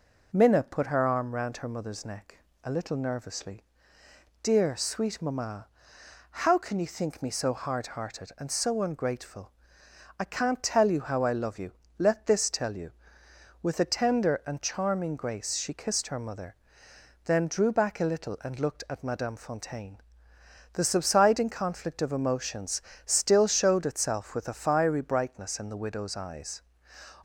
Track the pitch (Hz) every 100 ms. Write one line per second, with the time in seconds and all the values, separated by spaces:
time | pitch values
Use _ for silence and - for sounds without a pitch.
0 | _ _ _ 190 240 185 - - 135 143
1 | 131 127 123 120 120 117 120 117 110 104
2 | 113 101 - - _ _ 127 143 - 139
3 | 131 123 - - - 101 _ _ _ _
4 | - - _ _ - 220 170 123 - -
5 | 220 - 156 135 113 104 110 _ - -
6 | - - - - 320 359 - 196 170 -
7 | 165 - 127 - 135 120 - 127 - -
8 | 110 - 95 - 143 - 240 226 185 156
9 | 127 123 - 104 95 _ _ - - -
10 | - - 196 - 247 254 - 233 214 160
11 | 131 135 123 120 117 104 92 - _ -
12 | 185 220 - 208 - - 117 98 82 _
13 | - - - - - - 170 165 175 -
14 | 240 247 185 147 - 143 - - 196 190
15 | 170 147 120 107 - - - - - 208
16 | - 127 113 101 92 - _ - - -
17 | - _ - 165 165 - 220 226 208 -
18 | 165 160 - 104 131 127 147 - - 139
19 | 127 120 120 113 - 113 - 117 98 98
20 | _ - - - - - - - 170 185
21 | - 202 208 226 226 - 185 170 165 -
22 | 143 139 131 127 - 110 95 - - -
23 | - - - 202 214 - 196 185 160 -
24 | - 110 - 117 - 113 - 151 165 151
25 | 139 127 127 - 95 - 107 104 107 104
26 | 101 104 92 80 - - _ _ _ -
27 | - -